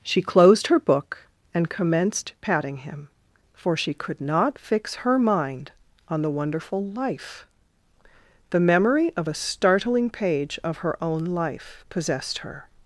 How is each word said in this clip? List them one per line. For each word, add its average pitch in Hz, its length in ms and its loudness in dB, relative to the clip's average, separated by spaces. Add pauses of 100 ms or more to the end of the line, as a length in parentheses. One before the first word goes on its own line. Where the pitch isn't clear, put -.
She - 180 0
closed 185 460 6
her 330 120 6
book - 460 0 (280)
and 170 160 0
commenced 175 720 -2
patting 147 360 -2
him, 143 320 -14 (440)
for 170 220 0
she 147 180 -4
could - 260 -8
not 165 380 0
fix - 380 -4
her 254 220 0
mind 147 540 0 (360)
on 156 140 -2
the 156 80 0
wonderful 151 540 -4
"Life." 208 640 -8 (1040)
The 175 100 2
memory 220 560 4
of 160 140 -4
a 151 60 -6
startling 233 760 0
page 156 540 -2
of 160 140 -4
her - 260 -4
own 160 220 -2
life 170 640 -6
possessed 151 500 -4
her. - 300 -14 (160)